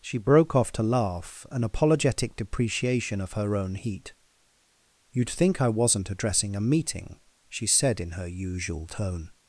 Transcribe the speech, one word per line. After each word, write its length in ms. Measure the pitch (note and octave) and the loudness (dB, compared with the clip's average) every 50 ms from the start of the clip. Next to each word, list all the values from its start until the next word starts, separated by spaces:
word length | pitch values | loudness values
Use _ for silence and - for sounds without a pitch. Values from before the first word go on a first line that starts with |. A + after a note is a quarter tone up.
She 160 | - - - | -10 -6 -8
broke 380 | A#2+ G2 B2+ C#3 D#3+ E3 - - | -2 4 6 8 8 6 6 4
off 160 | C3 A#2 - - | 2 2 2 0
to 100 | - A2 | -2 0
laugh 600 | A2 B2 B2 A2 F#2+ F2 E2+ E2 - - - - - | 2 2 2 0 0 -4 -6 -10 -12 -16 -18 -16 -8
an 120 | - B2+ | -4 -2
apologetic 720 | A#2 A2 - - D#3 D#3 D#3+ D3 - C3+ A#2 - C3 A#2 - | -2 -2 2 2 4 4 4 4 4 2 2 0 -4 -4 -4
depreciation 800 | - A2+ - - - A#2+ A2 - - - B2 B2+ A#2+ - - G#2+ G2 | -8 -8 -6 0 0 0 0 0 -2 0 0 0 0 0 -2 -4 -4
of 120 | F#2+ F#2 - | -4 -4 -4
her 220 | G#2+ G#2 G#2 G#2 | -2 -2 0 0
own 200 | G2+ F#2+ F#2+ F#2+ | 0 -2 -2 -6
heat. 380 | G2 - A#2 F#2+ - - - - _ _ _ _ _ _ _ _ _ _ _ _ _ _ _ _ _ _ _ | -6 -6 -6 -8 -8 -12 -18 -20 _ _ _ _ _ _ _ _ _ _ _ _ _ _ _ _ _ _ _
"You'd 180 | _ B2+ A#2+ - | _ -2 -2 -2
think 300 | - - F3 F#3+ F3+ - | 2 2 2 2 4 2
I 80 | C3+ | 2
wasn't 420 | A#2+ A2 G#2+ A#2+ A#2 - G2+ F#2 - | 2 4 2 4 4 2 2 0 -4
addressing 460 | F#2+ - - G#2+ F2+ - - G2+ G2+ | -6 -4 -2 0 0 0 -2 -2 -4
a 60 | G2+ | -2
meeting," 580 | G#2 A#2+ D3 E3 - - - E2+ - - - - _ _ _ _ _ _ | 0 2 2 2 0 -2 -6 -8 -10 -12 -16 -18 _ _ _ _ _ _
she 180 | - - A2+ | -10 -6 0
said 320 | - - - - C3 A2 F#2+ | 2 2 4 4 2 0 0
in 120 | F2 E2+ | -4 -6
her 160 | E2+ F#2+ F2+ | -6 -8 -8
usual 600 | F2 F2+ F#2 F#2+ F#2 F2+ F#2 F2 - E2+ D#2 D#2+ | -8 -6 -6 -6 -4 -4 -6 -4 -6 -6 -6 -8
tone. 440 | E2+ - - G#2 F#2+ F2+ E2+ D#2+ D#2+ - _ _ | -10 -6 -4 -4 -4 -4 -6 -8 -12 -16 _ _